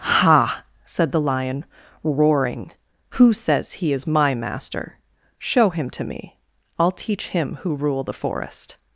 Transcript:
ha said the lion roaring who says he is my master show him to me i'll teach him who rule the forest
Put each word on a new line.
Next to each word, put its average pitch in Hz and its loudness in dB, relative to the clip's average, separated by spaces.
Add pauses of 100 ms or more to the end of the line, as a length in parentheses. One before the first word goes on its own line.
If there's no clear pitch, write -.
ha 151 4 (200)
said - -2
the 156 0
lion 131 -2 (380)
roaring 147 2 (400)
who 240 6
says - -2
he 156 -2
is 135 -4
my 151 2
master - -6 (400)
show 226 2
him 160 -4
to - -8
me - -10 (420)
i'll 175 4
teach - -6
him 151 -4
who 165 -4
rule 139 -2
the - -6
forest - -8 (180)